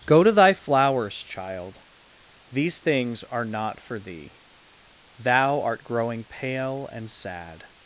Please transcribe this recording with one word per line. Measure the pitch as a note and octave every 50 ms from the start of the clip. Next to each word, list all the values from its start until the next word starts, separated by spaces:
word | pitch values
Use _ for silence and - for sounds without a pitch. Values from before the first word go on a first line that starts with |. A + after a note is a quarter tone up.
| -
Go | - D3+ D#3+ F#3
to | A3
thy | G#3+ G#3 F#3+ G3 F#3+
flowers, | - - - C#3 C3+ C3+ C#3 C3+ B2+ A2 G2+ - - -
child. | - - - F#2 F#2+ F#2+ F#2 F2+ F#2+ F#2+ - - - - - - - - - - - - - - -
These | B2 C3 D3 E3+ - -
things | - E3 D3 C3 B2 A#2+ A#2 G#2+ - -
are | B2+ A#2 A#2
not | A2 G#2+ G#2+ A2 G#2+ G2+ -
for | - - B2 G#2+
thee, | F#2+ F#2+ F2 D#2+ D2 C#2+ - - - - - - - - - - - - - - - - -
thou | - A2+ B2 B2 C3 C3+ C#3 C#3+ D3
art | - A#2+ A2+ - -
growing | - A#2 A#2 A#2 A#2 A#2 A2+ A2
pale | - - - - C3 C3 C3 C3 C3 C3+ C#3 C#3 -
and | - A#2 A2+ G#2+
sad. | - - - G2 F2+ F2 E2+ E2+ D#2+ D#2+ - - - - -